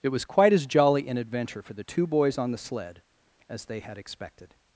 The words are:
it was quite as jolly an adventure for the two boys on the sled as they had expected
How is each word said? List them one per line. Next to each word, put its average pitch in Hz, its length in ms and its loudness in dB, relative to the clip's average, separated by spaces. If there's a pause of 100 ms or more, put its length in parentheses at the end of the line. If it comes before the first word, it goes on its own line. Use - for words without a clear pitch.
it 139 60 0
was 131 160 -2
quite 208 280 6
as 165 120 2
jolly 143 420 4
an 123 100 -4
adventure 117 440 -6
for - 120 -18
the 101 100 -14
two 175 240 -2
boys 147 300 2
on 123 140 -2
the 120 60 -6
sled 90 440 -10 (460)
as - 180 -12
they 110 160 -10
had 104 160 -14
expected - 580 -16 (200)